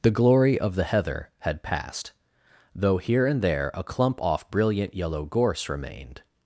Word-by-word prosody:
The 115 - +7
glory 125 +3 +5
of 105 -3 -2
the 95 - +1
heather 85 - -2
had - - -4
passed, - - -6 0.6
though 95 0 +2
here 120 +8 +2
and 140 -2 0
there 75 -7 0
a - - -7
clump 130 0 -1
off - - -2
brilliant 105 -2 0
yellow 80 -5 -4
gorse 120 +11 0
remained. 70 -2 -10
100 Hz, 165 wpm, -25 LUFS, 90-125 Hz, 0.6 s, The